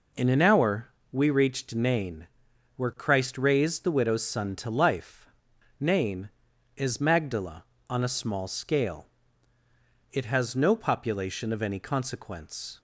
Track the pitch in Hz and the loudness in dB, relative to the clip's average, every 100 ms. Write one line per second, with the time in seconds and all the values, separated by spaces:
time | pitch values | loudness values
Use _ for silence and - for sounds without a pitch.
0 | _ - 127 135 180 208 113 104 - _ | _ 0 2 6 6 6 4 0 -6 _
1 | _ 131 147 139 135 131 - 113 123 120 | _ 0 2 4 2 0 -6 0 2 0
2 | 92 80 80 _ _ _ _ - 127 - | -2 -8 -16 _ _ _ _ -6 -6 -4
3 | - 139 131 - 135 139 156 165 185 143 | 2 2 2 0 2 4 2 0 0 2
4 | 113 113 - 117 101 95 120 113 165 90 | 2 0 -2 -4 -4 -6 -4 0 2 0
5 | - - - _ _ _ _ _ 147 190 | -8 -20 -20 _ _ _ _ _ -2 0
6 | 113 92 98 _ _ _ _ - 135 117 | 0 -4 -10 _ _ _ _ -6 -4 0
7 | 147 165 147 117 92 82 _ _ - 123 | 2 2 2 -4 -4 -12 _ _ -4 -2
8 | 123 - 113 98 95 - - 147 110 78 | 0 -2 -4 -4 -4 -8 -2 0 0 -6
9 | - _ _ _ _ _ _ _ _ _ | -16 _ _ _ _ _ _ _ _ _
10 | _ 135 107 131 120 131 160 226 - 117 | _ -8 -2 -2 0 2 2 2 0 -2
11 | 117 101 95 - 110 107 107 98 - 139 | -2 -2 -4 -4 -4 -2 -2 -4 -4 -4
12 | 127 - - 87 78 - - - | -4 -10 -12 -14 -12 -12 -12 -14